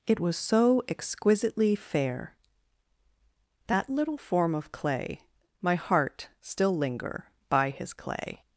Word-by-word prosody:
It 225 Hz, -1 st, +3 dB
was 175 Hz, -1 st, 0 dB
so 240 Hz, +3 st, +5 dB
exquisitely 210 Hz, +6 st, +2 dB
fair, 135 Hz, -10 st, -3 dB, 1.3 s
That 195 Hz, +7 st, +1 dB
little 300 Hz, +2 st, -1 dB
form 170 Hz, -, +1 dB
of 150 Hz, -, -6 dB
clay -, -, -4 dB, 0.4 s
my 180 Hz, -1 st, +3 dB
heart 175 Hz, -, 0 dB
Still 195 Hz, -1 st, 0 dB
linger 135 Hz, -6 st, -4 dB, 0.2 s
by 135 Hz, 0 st, +4 dB
his 135 Hz, -, -9 dB
clay. -, -, -8 dB
185 Hz, 120 wpm, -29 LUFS, 155-225 Hz, 1.3 s, so